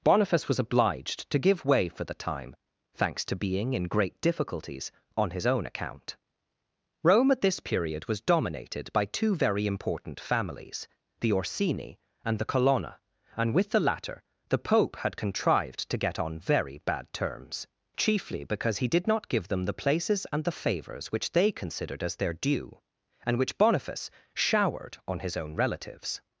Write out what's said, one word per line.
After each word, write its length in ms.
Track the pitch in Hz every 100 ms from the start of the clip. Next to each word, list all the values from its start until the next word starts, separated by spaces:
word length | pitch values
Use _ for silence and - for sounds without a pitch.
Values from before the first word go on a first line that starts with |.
Boniface 440 | 147 202 202 160 -
was 100 | 131
obliged 720 | 117 120 110 71 - - -
to 80 | 143
give 260 | 175 185
way 240 | 135 127 90
for 180 | -
the 100 | 85
time, 400 | 85 - 73 64 - _ _ _
thanks 280 | - 90 -
to 120 | -
being 400 | 98 98 92 120
in 80 | 120
great 360 | 90 104 95 _
difficulties 720 | 165 165 - 85 - 67 - _ _
on 140 | - 101
his 160 | 87
own 220 | 104 127 80
account, 480 | - 69 67 - - _ _ _ _ _ _ _ _
Rome 260 | 160 208 269
at 100 | 262
this 180 | 190 -
period 480 | - 101 82 78 -
was 140 | 107
dominated 680 | - 170 104 73 - - 67
by 120 | -
two 300 | 104 - 220
very 320 | 170 123 101 104
important 520 | 98 - 82 - 71
families, 680 | - 120 95 62 - - - _ _ _
the 120 | 117
Orsini 680 | 95 90 - 196 95 57 - _ _
and 140 | 113 110
the 60 |
Colonna, 520 | 110 131 127 127 82 - _ _ _ -
and 160 | 117
with 160 | 131 202
the 100 | 214
latter 440 | 143 76 - - _ _ _
the 80 | 131
Pope 400 | - 226 156 -
had 240 | 107 -
contrived 640 | 104 - - 131 71 - -
to 80 | 117
get 200 | 95 85
on 220 | 80 80
very 420 | - 143 71 71
bad 260 | - 73 62
terms, 540 | - 87 57 67 - - _ _
chiefly 480 | - - 214 - 82
because 360 | 71 107 117 107
he 80 | 123
did 180 | 170
not 240 | 180 220 -
give 200 | 117 87
them 140 | 95
the 140 | 92 -
places 460 | 143 160 - 202 -
and 140 | 151
the 120 | 156 -
favours 540 | - 90 69 64 -
which 220 | 110 -
they 180 | - 208
considered 500 | - 90 - 80 73
as 140 | 87
their 180 | - 92
due, 460 | 82 139 123 64 - _ _ _ _
and 140 | - 120
which 200 | 131 -
Boniface 500 | 220 160 - - - - _
showered 640 | - - 214 190 90 - - -
on 120 | 92
his 180 | 92 87
own 180 | 78
relatives. 680 | 78 123 80 - 53 - - _ _